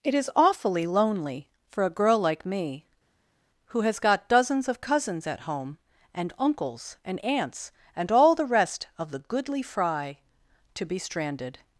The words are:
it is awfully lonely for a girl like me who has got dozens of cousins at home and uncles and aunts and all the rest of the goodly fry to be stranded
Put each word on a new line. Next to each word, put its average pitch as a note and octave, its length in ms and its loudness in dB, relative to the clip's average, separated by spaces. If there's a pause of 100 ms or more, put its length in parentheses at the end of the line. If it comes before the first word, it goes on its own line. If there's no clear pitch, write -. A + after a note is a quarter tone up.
it C4+ 120 0
is C#4 200 0
awfully G3 520 4
lonely F3 600 0 (220)
for G#3 140 -2
a F3+ 120 -2
girl A3 220 4
like E3 260 0
me E3+ 440 -6 (800)
who A#3 160 -2
has A3 180 0
got G3+ 260 2
dozens B3+ 400 4
of B3 140 -4
cousins A#3+ 440 -2
at D3+ 160 -6
home C#3+ 360 -6 (360)
and F3 240 -6
uncles F#3 680 -2
and F#3 180 -8
aunts A3 480 -4 (240)
and F3 160 -4
all D4 240 8
the D#4+ 100 0
rest A3+ 420 0 (120)
of D#3+ 120 -8
the C#3 80 -8
goodly C#4 440 -4
fry D3+ 560 -4 (560)
to F#3+ 100 -6
be F3+ 140 -6
stranded C#3+ 600 -6 (200)